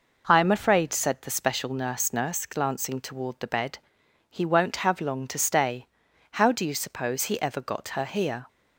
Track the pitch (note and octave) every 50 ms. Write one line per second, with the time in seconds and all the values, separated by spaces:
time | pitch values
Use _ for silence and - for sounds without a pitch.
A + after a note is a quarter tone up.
0 | _ _ _ _ _ - E3+ E3 E3+ F3+ G#3 G3+ - A#3 G#3 F3+ E3 C#3+ - -
1 | - D3 C3+ _ - C#3 - - - C3 B2 - - B2+ C3 C3 C3 B2+ B2 -
2 | - - - A#2 B2 D#3 F3 - - _ - D3+ C#3+ C3+ C3 - - - C3 C3
3 | - - C3+ C3 C3 B2+ B2+ _ - A#2 - A#2 A#2+ C#3+ - - _ _ _ _
4 | _ _ _ _ _ _ _ - F3 D#3+ E3 E3+ F3+ - - - - F#3 F#3 -
5 | D#3 C#3+ C3+ C3 C3 C3 - D3+ - - - D#3 C#3 B2 A#2+ B2 A#2+ _ _ _
6 | _ _ _ _ _ _ - - G#3 B3 B3 - F#3+ D3+ C#3+ - - - - -
7 | C3 A#2+ B2+ C3+ - - D#3 - - C#3 - C#3 B2 - G#2+ - _ - - C3+
8 | C3+ - - G#3 F#3+ D3 A#2 B2 B2 - _ _ _ _ _